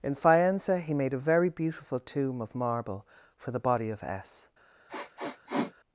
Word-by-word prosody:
In 140 - -2
Faenza 180 +5 +5
he 155 -3 -3
made 135 -1 0
a - - 0
very 165 +6 +4
beautiful 160 -6 -4
tomb 130 -1 -3
of 110 +2 -9
marble 115 -5 -3 0.3
for - - -10
the 125 - -3
body 120 -3 +1
of 105 -1 -9
S. 95 0 -9
135 Hz, 150 wpm, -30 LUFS, 120-160 Hz, 0.3 s, Faenza